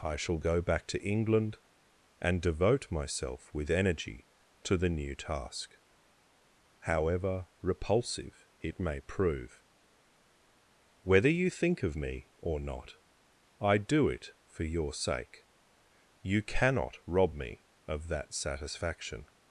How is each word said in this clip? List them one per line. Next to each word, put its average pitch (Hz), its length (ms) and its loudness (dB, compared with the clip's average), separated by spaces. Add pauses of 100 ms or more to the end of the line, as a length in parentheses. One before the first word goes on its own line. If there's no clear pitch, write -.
I 78 120 -2
shall 82 220 -2
go 85 240 2
back 85 260 0
to - 140 -4
England, 110 560 2 (600)
and 87 220 2
devote 90 500 2
myself 67 600 -6
with 73 160 -4
energy 87 580 0 (360)
to 98 140 2
the 90 120 2
new 71 260 -2
task, - 560 -8 (1080)
however 90 680 0 (140)
repulsive - 880 -2 (120)
it 82 200 -6
may 78 220 -2
prove. 73 640 -2 (1400)
Whether 98 260 8
you 175 200 2
think 170 340 0
of 78 140 -2
me 65 440 -6
or 80 200 -2
not, 67 360 -8 (640)
I 104 160 4
do 110 320 2
it 62 220 -4 (160)
for - 180 -6
your 78 280 -2
sake; - 520 -6 (760)
you 101 220 0
cannot 123 540 2 (100)
rob 87 280 4
me 64 340 -10 (200)
of 78 220 -6
that 76 240 -6
satisfaction. - 960 -6 (240)